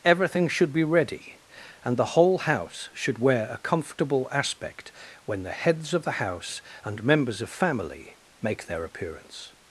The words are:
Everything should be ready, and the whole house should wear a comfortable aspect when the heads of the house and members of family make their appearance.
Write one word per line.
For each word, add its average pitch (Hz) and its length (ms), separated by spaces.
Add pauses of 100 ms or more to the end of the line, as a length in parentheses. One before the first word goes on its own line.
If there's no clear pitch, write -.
Everything 175 440
should 151 260
be 160 100
ready, 156 540 (480)
and 123 100
the 120 220
whole 180 220
house 107 520
should - 280
wear 120 320
a - 80
comfortable 143 720
aspect - 600 (340)
when 98 180
the 90 80
heads 160 420
of 165 120
the 135 80
house - 460 (240)
and 104 200
members 123 360
of 110 120
family 95 680 (240)
make 107 240
their 82 180
appearance. - 680 (160)